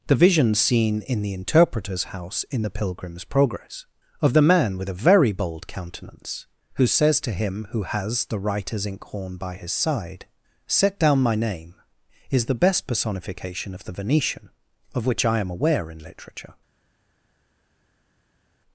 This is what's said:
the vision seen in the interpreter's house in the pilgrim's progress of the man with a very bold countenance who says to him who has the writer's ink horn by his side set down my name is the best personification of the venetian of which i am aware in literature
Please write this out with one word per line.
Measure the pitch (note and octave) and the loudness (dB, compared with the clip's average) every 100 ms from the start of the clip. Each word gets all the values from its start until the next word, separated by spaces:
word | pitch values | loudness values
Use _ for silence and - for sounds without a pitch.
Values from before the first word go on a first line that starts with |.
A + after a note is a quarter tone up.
| - | 2
the | |
vision | B2+ F3 E3 A#2+ | 4 6 6 4
seen | G#2+ - A#2+ A2 G#2+ | 2 2 2 2 -2
in | G2+ A2+ | -2 -4
the | G#2 | -4
interpreter's | F#2+ F#2 D#3+ E3+ A2+ G2 F#2 | -6 2 4 4 2 -4 -6
house | - F#2+ F2 - | -6 -8 -8 -8
in | - B2 | -4 -2
the | G#2+ | -2
pilgrim's | - G2+ F2 F2+ E2+ | -2 -2 -4 -10 -12
progress | - C#3 C#3 - - - - _ _ _ | -2 2 2 0 -10 -18 -18 _ _ _
of | C#3+ | 4
the | C#3 | 6
man | D3 F3+ A2+ F#2+ | 6 4 2 -2
with | F#2+ | -4
a | F2+ | 2
very | C3 G3 B2 | 4 6 6
bold | F#2+ F2+ D#2+ - | 2 -4 -4 -10
countenance | - F2 - - - - - - _ _ | -8 -8 -10 -14 -14 -14 -14 -16 _ _
who | - B2 | 0 2
says | - D3+ D3 | 4 2 2
to | - | -2
him | F#2 G#2 G2 G#2+ | -2 -2 -4 -4
who | A2+ | -4
has | F#2 A2 G2+ A#2+ - | -2 -4 -4 -4 -4
the | G#2 | -2
writer's | G2+ G2+ - G#2+ G2+ | -2 -2 -4 -4 -4
ink | G2 | -8
horn | - G2+ F#2+ F#2 | -10 -8 -6 -6
by | F#2 F2+ | -8 -8
his | F2 | -8
side | - D#3+ C3 F2 E2+ - _ _ _ - | -4 -2 -2 -6 -12 -18 _ _ _ -4
set | - G3 - | 0 0 4
down | D#3 C#3 | 4 4
my | B2 A2 | 4 2
name | A2+ E2+ E2 - _ _ _ _ - | 0 -4 -10 -20 _ _ _ _ -2
is | C3 A2+ | -2 0
the | A#2+ | 2
best | F#3 F#3 - | 2 2 -4
personification | B2 A#2 F#2+ - F2+ F#2 F2+ G2+ | -4 -2 -4 -6 -8 -8 -8 -8
of | F#2 - | -10 -8
the | F#2 | -6
venetian | G2 D3+ - - - _ _ _ _ | 0 2 0 -8 -16 _ _ _ _
of | B2+ A#2 | -2 -2
which | A#2 | 0
i | A#2 A2+ | 2 0
am | F#2 | -2
aware | F2+ D3+ C3+ D#2+ | -2 0 0 -2
in | D#2+ | -10
literature | E2 - - - - - _ _ _ _ _ _ _ _ _ _ _ _ _ _ _ _ _ _ _ _ _ | -16 -16 -16 -16 -18 -20 _ _ _ _ _ _ _ _ _ _ _ _ _ _ _ _ _ _ _ _ _